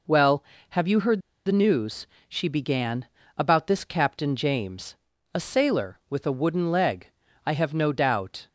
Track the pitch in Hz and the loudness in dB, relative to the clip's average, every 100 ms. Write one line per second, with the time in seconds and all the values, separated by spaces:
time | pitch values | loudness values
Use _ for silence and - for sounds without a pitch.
0 | - 151 139 143 _ - _ 180 170 214 | 2 4 6 4 _ -20 _ -2 2 2
1 | 202 214 - _ 196 202 214 143 107 - | 2 -2 -4 _ -2 2 4 2 0 -8
2 | - _ _ - 175 147 135 131 120 120 | -16 _ _ -6 -4 -2 -2 -2 -2 -4
3 | - _ _ - 143 160 - 196 - 170 | -8 _ _ -4 2 2 2 -4 -2 0
4 | 143 - 143 135 147 135 95 92 - - | 0 0 -4 0 0 -2 -4 -10 -16 -20
5 | _ _ _ 175 - 254 285 175 95 - | _ _ _ -8 -4 0 2 0 -4 -12
6 | _ 139 151 131 165 175 170 175 170 92 | _ -6 -4 -2 -2 0 0 0 0 -2
7 | - _ _ _ - 147 156 160 151 135 | -12 _ _ _ -6 -2 -2 0 -2 2
8 | 139 110 95 - - | 0 0 -4 -14 -20